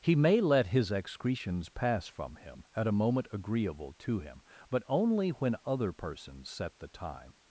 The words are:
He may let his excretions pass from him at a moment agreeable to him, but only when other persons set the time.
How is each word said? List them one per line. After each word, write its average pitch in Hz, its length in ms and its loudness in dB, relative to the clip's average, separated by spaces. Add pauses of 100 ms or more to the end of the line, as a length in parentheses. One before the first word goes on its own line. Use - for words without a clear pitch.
He 170 140 4
may 165 260 6
let 139 260 4
his 104 240 2
excretions 98 760 -2
pass 120 380 -2
from - 300 -10
him 65 280 -18 (100)
at 110 120 0
a 110 40 2
moment 117 400 2
agreeable 95 680 -2
to 113 200 -2
him, 71 220 -12 (300)
but 127 160 0
only 196 420 2
when 127 260 0 (100)
other 123 280 0
persons 69 560 -10
set - 300 -8
the 80 80 -12
time. 67 480 -12 (160)